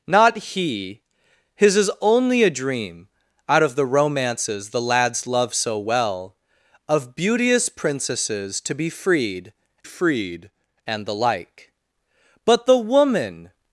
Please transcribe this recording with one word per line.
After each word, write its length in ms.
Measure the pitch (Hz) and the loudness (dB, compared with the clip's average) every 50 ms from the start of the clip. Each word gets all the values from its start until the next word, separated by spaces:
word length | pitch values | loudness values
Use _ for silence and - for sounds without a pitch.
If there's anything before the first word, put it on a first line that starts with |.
| _ | _
"Not 300 | - 175 208 226 233 233 | 2 4 6 6 4 2
he. 640 | 226 - - - 190 180 156 117 101 95 92 101 _ _ _ _ _ _ _ _ _ _ _ _ | -2 -14 -8 -6 -4 -4 -4 -4 -6 -8 -10 -12 _ _ _ _ _ _ _ _ _ _ _ _
His 200 | - 202 208 185 | 4 4 4 6
is 160 | 208 202 - - _ | 4 2 0 -2 _
only 420 | 196 208 226 247 254 254 254 240 226 | 2 2 4 4 2 2 2 2 2
a 60 | 185 | 2
dream 580 | 143 127 131 135 131 120 107 90 85 85 92 _ _ _ _ _ _ _ _ | 0 -2 -6 -4 -4 -4 -6 -10 -12 -18 -20 _ _ _ _ _ _ _ _
out 160 | - 143 160 156 | 2 4 4 4
of 120 | 143 120 | 2 2
the 100 | 139 139 | -2 -2
romances 840 | 123 131 143 151 151 147 139 131 123 117 - - - 107 101 98 107 | 2 2 2 2 2 0 -2 -2 -4 -4 -4 -6 -6 -6 -8 -8 -6
the 120 | - 123 | -6 -4
lads 460 | 120 120 120 123 123 120 117 - - | 0 2 2 2 2 2 -2 -4 -6
love 260 | 123 123 123 123 113 - | -2 0 0 0 0 -2
so 240 | - - 120 110 | -4 -4 -2 -4
well, 580 | 104 101 107 117 127 117 107 95 92 92 98 _ _ _ _ _ _ _ _ _ _ _ | -4 -2 0 0 0 0 -2 -4 -6 -10 -14 _ _ _ _ _ _ _ _ _ _ _
of 280 | - 156 156 131 123 _ | -2 -2 -2 -2 -6 _
beauteous 540 | - 170 208 233 240 240 247 240 147 - - | -4 -2 0 0 0 2 2 2 2 0 -4
princesses 920 | _ - - 160 143 135 - - 127 - - - 110 101 98 98 98 - | _ -4 -4 -2 -2 -2 -6 -6 -6 -6 -4 -4 -4 -6 -6 -8 -10 -10
to 120 | _ - 147 | _ -8 -6
be 160 | 135 160 165 | -6 -6 -8
freed 640 | - - - 196 180 151 120 104 92 90 90 101 _ _ _ _ _ _ _ | -8 -6 0 0 2 2 0 -2 -4 -8 -12 -16 _ _ _ _ _ _ _
freed, 680 | - - - 180 170 147 117 101 90 87 85 87 98 _ _ _ _ _ _ _ | -20 -8 -2 0 0 0 0 -4 -6 -8 -12 -14 -20 _ _ _ _ _ _ _
and 200 | - 110 107 104 | -8 -8 -6 -6
the 80 | 107 104 | -6 -4
like." 580 | 104 120 120 110 90 85 _ _ - - _ _ _ _ _ _ _ _ _ _ _ _ _ _ _ _ | 0 0 0 0 -2 -6 _ _ -20 -20 _ _ _ _ _ _ _ _ _ _ _ _ _ _ _ _
"But 220 | 214 233 233 240 | 2 2 4 6
the 120 | 254 254 247 | 4 4 4
woman!" 720 | 220 214 254 285 294 277 233 175 120 98 85 82 85 87 _ _ _ _ | 4 2 4 4 4 4 2 -2 -2 -4 -8 -14 -20 -20 _ _ _ _